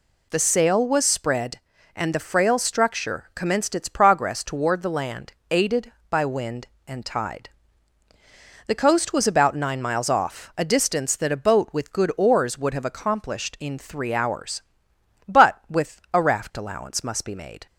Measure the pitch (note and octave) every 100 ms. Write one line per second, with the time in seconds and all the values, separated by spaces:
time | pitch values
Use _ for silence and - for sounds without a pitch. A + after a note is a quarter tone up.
0 | _ _ _ D#3+ - F#3 E3 G3 B3 C#4+
1 | C4+ - D3+ B2+ A#2+ - _ _ _ -
2 | E3 D#3 - F3+ G3 B3 - - A3+ -
3 | - F#2 _ - F3 G3 - A#3 - -
4 | G3 F3 G#2 - - D3 D3+ F3+ F3+ D#3
5 | C3 A#2 - _ _ F3 G3+ A#3+ A#3 _
6 | _ D#3+ D3 C3 A#2 A#2+ - _ - B2+
7 | - A#2+ G#2 A#1 - _ _ _ _ _
8 | _ _ _ - - - - A3 C#4 E4+
9 | - D#4 A3 D3+ C#3+ D3 C#3+ C3 A#2+ A#2
10 | B2 B2 F2 - - - E3 B3+ - D#3
11 | C3+ - D3+ C#3+ G#3 A3 - D3+ - -
12 | F#3 - G3+ A#3+ B2 C#3+ C#3 C3+ B2+ -
13 | G#3+ G#3+ C#3 G#2 - - D3 C3+ - D3+
14 | B2 A#2 A#2+ G#2 - - _ _ _ _
15 | _ _ - A3+ E3+ - _ E3 D3 -
16 | _ F3+ D#3+ A2+ - - G#2 F2 C2 -
17 | B2 A2 - G2 C#2+ G#1+ -